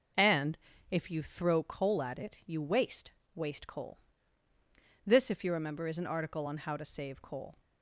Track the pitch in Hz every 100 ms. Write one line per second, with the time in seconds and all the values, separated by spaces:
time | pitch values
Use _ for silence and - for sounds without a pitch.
0 | _ - 208 156 147 165 - - - 180
1 | - 160 147 - 175 165 147 - 190 196
2 | 127 127 208 - - 160 147 220 247 -
3 | - _ _ 170 151 147 - - 120 -
4 | _ _ _ _ _ _ _ _ _ _
5 | 196 247 262 190 180 170 156 151 165 160
6 | 170 165 156 160 147 147 160 147 151 -
7 | 139 135 - 139 - - _ _